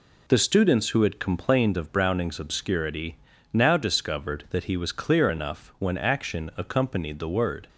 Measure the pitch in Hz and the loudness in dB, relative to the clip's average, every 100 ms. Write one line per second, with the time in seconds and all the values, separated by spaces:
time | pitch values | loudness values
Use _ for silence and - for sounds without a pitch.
0 | _ _ _ 120 - 202 202 120 - 113 | _ _ _ 2 6 4 6 4 2 2
1 | 104 - - 90 - 131 110 87 78 98 | 2 0 -4 -2 2 2 2 0 -2 0
2 | 92 92 87 80 76 - - 87 78 78 | 0 0 -4 -6 -8 -8 -2 -2 -2 -6
3 | 80 - - _ _ 113 131 170 110 - | -8 -12 -20 _ _ 2 2 2 0 -2
4 | - 76 73 73 - 90 - 90 85 - | -2 -6 -4 -8 -4 -6 -2 -4 -4 -6
5 | - 165 120 82 73 85 - _ 95 90 | 0 2 2 0 -6 -8 -14 _ -4 0
6 | 110 135 - 85 78 - 87 131 131 95 | 0 -2 -4 -6 -6 -8 -4 -2 0 -2
7 | 76 76 82 95 113 73 - | -4 -6 -4 -2 -2 -4 -12